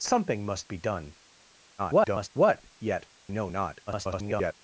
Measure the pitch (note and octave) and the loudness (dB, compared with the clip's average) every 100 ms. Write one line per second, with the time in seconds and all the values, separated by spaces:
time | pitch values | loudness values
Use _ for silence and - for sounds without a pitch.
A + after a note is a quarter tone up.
0 | - B3 F3+ G#2+ G#2 F#2+ - F#2 A2 F#2+ | 2 2 2 -2 -2 -6 -6 -4 -2 -4
1 | D2 - - - - - - - F#2+ F3 | -6 -16 -20 -20 -20 -20 -20 -6 2 4
2 | G#3 G2+ G2+ C3 G3 - - _ A2 F2+ | 4 0 -2 4 4 4 -6 _ -2 -2
3 | - - - G#2 G2 F#2 F2+ - - G2+ | -4 -20 -6 -4 -2 -2 -4 -6 -8 -6
4 | G2 F#2 G2+ G#2+ F2 - | -4 -4 -2 -2 -2 -2